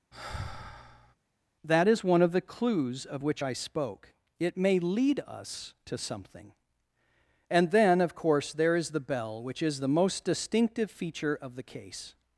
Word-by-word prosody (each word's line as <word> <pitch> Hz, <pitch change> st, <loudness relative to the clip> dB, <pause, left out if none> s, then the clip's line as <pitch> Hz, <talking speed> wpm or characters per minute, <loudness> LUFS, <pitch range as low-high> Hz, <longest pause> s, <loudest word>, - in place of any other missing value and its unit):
"That 160 Hz, +3 st, +4 dB
is 225 Hz, -1 st, +5 dB
one 175 Hz, -2 st, +5 dB
of 175 Hz, -1 st, +5 dB
the 185 Hz, +1 st, +1 dB
clues 150 Hz, -, -2 dB
of 140 Hz, -1 st, -9 dB
which 150 Hz, -1 st, -2 dB
I 135 Hz, -3 st, -3 dB
spoke. -, -, -6 dB, 0.3 s
It 175 Hz, +2 st, -2 dB
may 190 Hz, 0 st, +3 dB
lead 240 Hz, +12 st, +1 dB
us -, -, -11 dB
to -, -, -7 dB
something. -, -, -10 dB, 1.0 s
And 175 Hz, 0 st, +4 dB
then, 190 Hz, -5 st, +6 dB
of 170 Hz, -5 st, 0 dB
course, 150 Hz, -4 st, +1 dB
there 160 Hz, +2 st, +2 dB
is 165 Hz, -3 st, -1 dB
the 155 Hz, 0 st, -3 dB
bell, 110 Hz, -4 st, -6 dB
which 130 Hz, +2 st, -8 dB
is 150 Hz, -4 st, -1 dB
the 135 Hz, -, -3 dB
most 175 Hz, +6 st, +2 dB
distinctive 220 Hz, +5 st, 0 dB
feature 155 Hz, -3 st, -4 dB
of 135 Hz, -4 st, -12 dB
the 130 Hz, -, -11 dB
case. -, -, -13 dB
170 Hz, 160 wpm, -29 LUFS, 145-185 Hz, 1.0 s, then